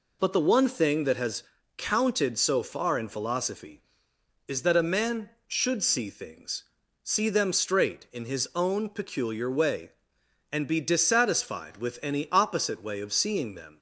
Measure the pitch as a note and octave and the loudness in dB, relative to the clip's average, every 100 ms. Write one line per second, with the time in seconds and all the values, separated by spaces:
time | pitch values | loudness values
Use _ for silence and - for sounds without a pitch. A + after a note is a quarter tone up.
0 | _ _ F#3 F#3 D#3 A#3+ C4+ - D#3 D3+ | _ _ 2 4 6 6 4 4 2 4
1 | C3+ A#2 A#2+ G#2+ - _ _ - - G#3+ | 2 0 0 -4 -12 _ _ -10 0 2
2 | B3+ - C3+ A#2 - C3 - - F3 C#3 | 2 2 0 0 0 0 -2 -4 -2 -2
3 | A2 G#2+ A2 B2+ - - - D2+ _ _ | -4 -6 -2 -2 -4 -8 -14 -18 _ _
4 | _ _ _ _ - C3 D#3 E3+ E3 F#3+ | _ _ _ _ -8 -2 2 2 2 0
5 | A#3 A#3 G#3 _ _ - B3+ A#3+ - - | 0 -4 -8 _ _ -2 -2 0 0 -2
6 | G#2 - F2 D#2+ - - _ _ _ _ | -4 -8 -14 -14 -10 -10 _ _ _ _
7 | - - A3 G#3 G3+ - - F#3+ C3+ - | -6 -2 2 2 2 0 2 2 2 0
8 | - A#2+ A#2 C3+ - F3 F3+ G3+ G#3+ G#3 | -12 -10 -6 -4 -2 0 0 0 -2 -6
9 | G3 D3 A#2 A2 B2 C3 D#3 G2+ E2+ _ | -6 -2 -2 -2 -2 2 0 0 -8 _
10 | _ _ _ _ _ D3+ C#3+ D#3+ C3+ E3+ | _ _ _ _ _ -4 0 -2 2 2
11 | - A#3 A#3+ E3+ - F#2+ D#2 G2 A#2+ - | 4 2 2 0 -2 -10 -10 -6 -6 -4
12 | D3 C#3+ D3+ F#3 G#3 E3 - A2 G#2 G2+ | -4 -4 2 4 4 0 -4 -4 -6 -6
13 | G#2 - G#3 G3+ A#2 F#2 D#2+ D2+ | -4 -2 -2 -2 -4 -8 -16 -20